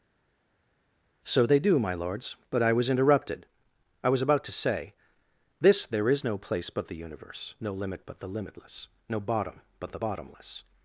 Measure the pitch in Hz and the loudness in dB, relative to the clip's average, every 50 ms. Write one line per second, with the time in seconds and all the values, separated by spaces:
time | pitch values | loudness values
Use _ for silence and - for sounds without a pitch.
0 | _ _ _ _ _ _ _ _ _ _ _ _ _ _ _ _ _ _ _ _ | _ _ _ _ _ _ _ _ _ _ _ _ _ _ _ _ _ _ _ _
1 | _ _ _ _ _ - - 135 120 117 143 143 147 202 180 135 110 92 90 85 | _ _ _ _ _ 0 4 4 6 6 6 4 6 4 4 4 2 0 -2 -2
2 | 85 90 95 123 - - - _ _ _ - 123 117 113 117 117 120 123 131 127 | -4 -4 -4 -6 -8 -12 -14 _ _ _ 0 2 4 4 4 4 2 2 2 4
3 | 135 139 147 139 - - 76 65 - _ _ _ _ _ _ _ _ _ _ _ | 6 6 6 4 2 -4 -10 -10 -10 _ _ _ _ _ _ _ _ _ _ _
4 | - 127 135 123 131 135 151 139 - - - - - 139 104 82 73 - _ _ | 0 0 0 2 2 2 2 2 0 -6 -8 -2 -2 -2 -2 -2 -6 -10 _ _
5 | _ _ _ _ _ _ _ _ _ _ _ _ - 190 196 - - - 120 107 | _ _ _ _ _ _ _ _ _ _ _ _ 6 6 6 6 0 -4 -2 0
6 | 104 117 139 143 - 120 104 98 - - 110 90 85 - _ 104 95 - 90 80 | 2 2 0 0 0 -4 -4 -4 -4 -4 -4 -4 -4 -4 _ -6 -6 -6 -10 -10
7 | 82 82 76 - - - - - - - - _ 110 107 95 95 101 95 92 - | -10 -12 -12 -14 -16 -18 -16 -14 -14 -16 -12 _ -8 -6 -4 -4 -4 -6 -6 -8
8 | _ - - _ - 95 95 110 101 80 - - - - - - - _ _ _ | _ -16 -14 _ -10 -8 -6 -8 -8 -8 -12 -18 -16 -12 -12 -12 -12 _ _ _
9 | _ - 117 107 101 110 117 110 95 90 - - _ _ _ _ 90 - - 82 | _ -6 -6 -6 -2 -2 -2 -2 -2 -4 -8 -14 _ _ _ _ -12 -10 -6 -6
10 | 113 110 98 87 71 65 - - - - - - - _ _ _ | -4 -4 -4 -6 -10 -14 -16 -16 -14 -14 -14 -14 -16 _ _ _